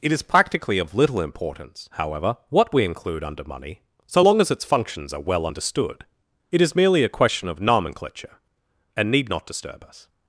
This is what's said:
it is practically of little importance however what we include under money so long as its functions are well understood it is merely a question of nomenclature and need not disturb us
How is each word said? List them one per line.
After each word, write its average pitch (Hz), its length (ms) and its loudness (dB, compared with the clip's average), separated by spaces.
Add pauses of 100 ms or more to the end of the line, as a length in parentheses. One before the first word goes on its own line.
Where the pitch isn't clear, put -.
it 151 100 0
is 151 120 -2
practically 175 560 2
of 87 160 -6
little 127 260 2
importance 76 720 -8
however 78 440 -4 (100)
what 196 240 2
we 131 120 4
include 80 400 -6
under 76 200 -10
money 69 380 -14 (240)
so - 160 2
long 202 220 6
as - 100 0
its - 120 -4
functions 80 500 -2
are 73 80 -8
well 82 260 0
understood - 580 -4 (480)
it 170 100 2
is 165 140 2
merely 185 280 4
a 107 60 2
question - 380 0
of 82 140 -8
nomenclature - 800 -2 (580)
and 107 120 0
need 131 200 2
not 85 180 -4
disturb - 380 -12
us - 220 -20 (220)